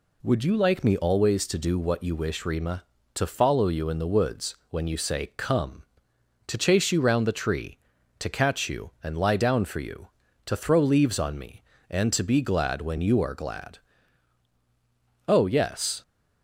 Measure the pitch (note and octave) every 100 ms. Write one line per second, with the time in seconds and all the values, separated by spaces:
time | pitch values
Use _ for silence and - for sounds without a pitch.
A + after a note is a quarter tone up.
0 | _ _ A2 A#2+ C#3+ A3 F#3 F#3 A#2 F#2+
1 | E2+ F#2+ G#2 G2+ - E2+ E2 F2+ E2 E2+
2 | F2+ D#2+ D#2+ - E2+ D#2+ E2+ F2 _ _
3 | _ - F#2+ - B2+ C#3+ G2 D#2+ D#2 D#2+
4 | E2 G#2 D2 G#1+ - - _ E2 D#2+ D#2+
5 | - D2 - - - C3 C#2+ D#2 - _
6 | _ _ _ _ - A2+ - F#3+ - E3+
7 | B2+ A#2 A2 - - D2+ A1+ - _ _
8 | _ _ - - C#3 - - B1 G1+ _
9 | D#2+ D#2+ G2 G#2 A#2+ B2+ F#2+ D#2 A#1+ -
10 | - _ _ _ - G#2 - E3 C#3 C#3
11 | C#3+ G2+ D2 C#2+ B1 - _ _ _ F2+
12 | A2 - F#2+ C3+ A#2+ F2+ C#2 C2 D#2 D#2+
13 | F#2 A#2 C#2+ - D2+ G#1 - - _ _
14 | _ _ _ _ _ _ _ _ _ _
15 | _ _ - G3 F#2+ C#3 G#2 C2 - -
16 | _ _ _ _